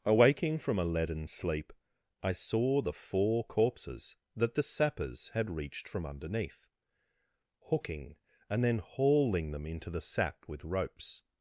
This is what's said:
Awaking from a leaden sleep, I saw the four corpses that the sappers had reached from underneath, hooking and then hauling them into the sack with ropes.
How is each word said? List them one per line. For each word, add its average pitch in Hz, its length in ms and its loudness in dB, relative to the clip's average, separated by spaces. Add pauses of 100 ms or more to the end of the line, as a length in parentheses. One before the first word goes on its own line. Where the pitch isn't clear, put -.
Awaking 135 540 6
from 120 220 0
a 87 60 2
leaden 80 420 0
sleep, 78 480 -4 (500)
I 95 100 0
saw 131 480 0
the 76 120 -2
four 110 520 0
corpses - 680 0 (200)
that 113 200 2
the 147 80 2
sappers - 640 -2
had 110 220 -2
reached 76 380 -6
from 87 180 -4
underneath, 78 640 -6 (920)
hooking 76 540 -4 (320)
and 117 140 0
then 117 160 2
hauling 131 720 2
them 73 140 -4
into 82 240 -6
the 85 120 -4
sack - 460 -4
with 76 160 -10
ropes. - 600 -6 (180)